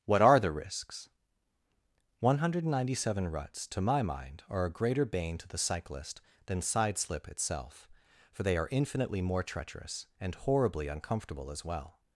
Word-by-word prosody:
WHAT 105 0 +5
ARE 140 +5 +12
THE 95 -7 +1
RISKS? 75 0 -7 1.1
One 130 +4 +6
hundred 170 +1 +1
ninety 130 -4 +1
seven 100 -5 0
Ruts, 80 -3 -6
to - - -4
my 135 +9 +4
mind, 70 - -5
are 95 -2 0
a 90 - -3
greater 120 - +2
bane 85 -7 -3
to - - -14
the - - -7
cyclist - - -2 0.3
than 95 -2 -2
sideslip 105 +1 +1
itself, - - -4 0.4
for - - -7
they 95 -3 +2
are 80 - 0
infinitely 130 -7 0
more 90 0 0
treacherous - - -8
and 90 -2 -5
horribly 115 - +2
uncomfortable 75 -2 -5
as 75 - -7
well. 85 -4 -8
95 Hz, 165 wpm, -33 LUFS, 85-125 Hz, 1.1 s, ARE